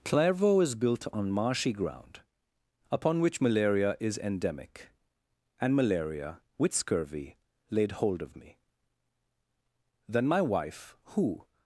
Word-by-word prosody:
Clairvaux 185 +7 +4
is 160 -10 +3
built 120 +1 0
on 100 -2 -2
marshy 120 +6 +1
ground, 85 - -7 0.7
upon 165 +1 +1
which 170 0 +2
malaria 105 -5 +3
is 110 -2 -2
endemic, 90 -9 -6 0.7
and 130 +2 +2
malaria, 80 - -1 0.2
with - - +1
scurvy, 75 -3 -2 0.3
laid 105 -2 +1
hold 95 -3 -1
of - - -11
me. - - -21 1.5
Then 120 +4 +2
my 175 +6 +4
wife, 175 - -3 0.2
who - - -1
110 Hz, 120 wpm, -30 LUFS, 95-135 Hz, 1.5 s, Clairvaux